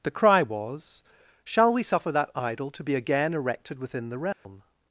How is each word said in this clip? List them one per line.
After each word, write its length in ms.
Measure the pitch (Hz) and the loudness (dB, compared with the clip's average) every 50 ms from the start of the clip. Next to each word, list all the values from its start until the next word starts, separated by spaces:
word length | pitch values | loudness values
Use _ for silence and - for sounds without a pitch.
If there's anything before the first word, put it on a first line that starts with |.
| - | -6
The 80 | 151 | -6
cry 300 | - - 220 214 196 185 | -2 4 6 8 8 6
was, 640 | 151 107 107 107 107 113 135 156 - - - - _ _ _ _ _ _ _ _ _ | 4 2 -2 -6 -6 -8 -10 -10 -12 -14 -16 -16 _ _ _ _ _ _ _ _ _
"Shall 280 | - - 220 226 233 | -2 4 4 4 4
we 120 | 240 254 226 | 4 0 0
suffer 280 | - 190 165 - 170 | 0 -2 -2 -2 0
that 200 | 143 147 147 - _ | 0 0 0 0 _
idol 360 | 147 123 117 113 - 139 139 | -6 -4 -4 -4 -4 -8 -8
to 120 | - - 120 | -8 -6 -2
be 120 | 143 139 | -2 -2
again 380 | 131 113 - 143 139 147 160 170 | 0 0 0 0 2 2 0 -2
erected 460 | 156 131 123 117 - _ - 143 131 | -2 -2 -2 -4 -4 _ -14 -12 -10
within 300 | 127 127 - 127 117 117 | -10 -8 -8 -8 -8 -6
the 80 | 120 | -8
realm?" 460 | 127 156 190 196 _ _ 98 95 98 _ _ _ _ _ _ | -6 -6 -6 -6 _ _ -20 -20 -20 _ _ _ _ _ _